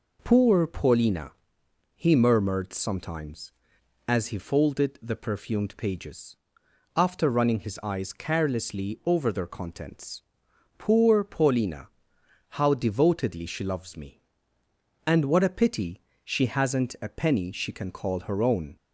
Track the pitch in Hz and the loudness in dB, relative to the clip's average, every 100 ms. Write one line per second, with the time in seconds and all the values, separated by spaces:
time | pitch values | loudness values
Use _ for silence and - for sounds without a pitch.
0 | _ _ - 247 254 185 165 - 135 120 | _ _ 4 6 6 4 2 0 4 4
1 | 117 87 71 _ _ _ _ _ _ _ | 4 0 -6 _ _ _ _ _ _ _
2 | 165 147 120 117 98 95 92 - - 95 | 4 6 6 4 2 -2 -4 -8 -4 -4
3 | - 82 76 76 - _ _ _ _ _ | -6 -10 -10 -14 -20 _ _ _ _ _
4 | - 120 110 101 - 143 151 139 139 - | -2 -2 -2 -8 -2 2 2 2 -2 -4
5 | 117 110 - 104 - 107 101 - 107 92 | -8 -6 -4 -6 -2 -2 -2 -4 -6 -6
6 | - - - - _ _ _ _ _ - | -10 -16 -20 -20 _ _ _ _ _ 0
7 | 180 - 151 120 120 110 110 - 107 95 | 0 2 0 2 2 0 -4 -8 -6 -6
8 | 95 - - 160 156 120 - 98 98 110 | -8 -10 -4 0 0 -2 -4 -6 -6 -4
9 | - 175 131 98 87 - 87 - 76 - | -2 0 0 -2 -8 -8 -10 -10 -14 -14
10 | - - _ _ _ _ _ _ - 226 | -16 -18 _ _ _ _ _ _ 0 4
11 | 226 214 202 - 156 120 104 73 67 _ | 4 2 0 2 2 4 0 -4 -14 _
12 | _ _ _ _ _ - 147 135 117 104 | _ _ _ _ _ 0 0 2 0 2
13 | 165 170 110 82 85 - 95 92 - - | 2 2 -4 -4 -10 -6 -4 -6 -8 -16
14 | 71 _ _ _ _ _ _ _ _ _ | -16 _ _ _ _ _ _ _ _ _
15 | - 165 139 170 185 185 233 - 87 95 | 0 2 4 2 0 2 0 0 -6 -8
16 | _ _ - - 127 139 135 131 123 - | _ _ -10 -2 0 0 0 0 -4 -6
17 | 107 - 160 120 90 - - - 95 - | -12 -4 0 0 -2 -8 -10 -8 -10 -6
18 | 101 92 - 98 120 104 73 - _ | -4 -4 -4 -2 0 0 -4 -14 _